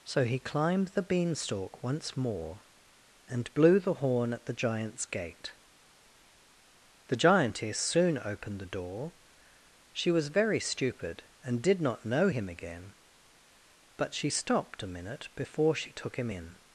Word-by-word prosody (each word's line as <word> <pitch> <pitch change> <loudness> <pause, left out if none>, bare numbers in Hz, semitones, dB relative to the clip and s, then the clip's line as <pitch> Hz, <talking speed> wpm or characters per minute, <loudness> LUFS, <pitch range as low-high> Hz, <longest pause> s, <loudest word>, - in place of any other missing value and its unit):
So 140 - +1
he 130 +3 -1
climbed 175 +8 +1
the 200 +2 0
Beanstalk 170 - -2
once 140 +5 -4
more, 105 -11 -4 0.7
and 120 -2 -5
blew 165 +6 +8
the 185 -3 0
horn 120 -4 +1
at 120 - -9
the 130 - -4
Giant's 110 -3 -2
gate. - - -8 1.5
The - - 0
Giantess 110 -2 +5
soon 170 -2 +4
opened 105 -3 -7
the 100 - -10
door; 95 - -8 0.8
she 175 - +1
was 165 -4 +2
very 205 +6 +3
stupid, 125 -5 -3 0.2
and 120 -1 -2
did 190 +3 +4
not 125 -8 -1
know 130 - +4
him 125 - -1
again,. 85 +3 -12 1.0
but - - -3
she - - -1
stopped - - 0
a - - -6
minute 90 0 -10
before 155 +1 +1
she - - -4
took - - -9
him 125 -3 -2
in. 90 -3 -9
125 Hz, 145 wpm, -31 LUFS, 105-165 Hz, 1.5 s, blew